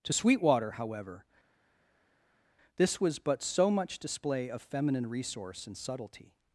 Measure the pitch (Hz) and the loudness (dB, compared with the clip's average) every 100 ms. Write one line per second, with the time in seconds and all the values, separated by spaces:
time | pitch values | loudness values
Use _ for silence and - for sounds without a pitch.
0 | - - 226 262 165 123 107 117 113 107 | -2 2 4 6 6 6 2 -4 -6 -6
1 | 95 92 _ _ _ _ _ _ _ _ | -8 -14 _ _ _ _ _ _ _ _
2 | _ _ _ _ _ _ _ - 185 - | _ _ _ _ _ _ _ 2 2 4
3 | 185 143 151 135 - - 196 202 180 - | 0 0 -2 -2 0 2 4 4 -2 -8
4 | - - 147 135 123 120 - 139 143 131 | -8 -6 -2 -2 -4 -8 -6 0 0 0
5 | 117 120 123 113 92 92 - 95 - 131 | -2 -4 -6 -8 -10 -10 -12 -10 -8 -8
6 | 107 - - _ _ | -10 -14 -20 _ _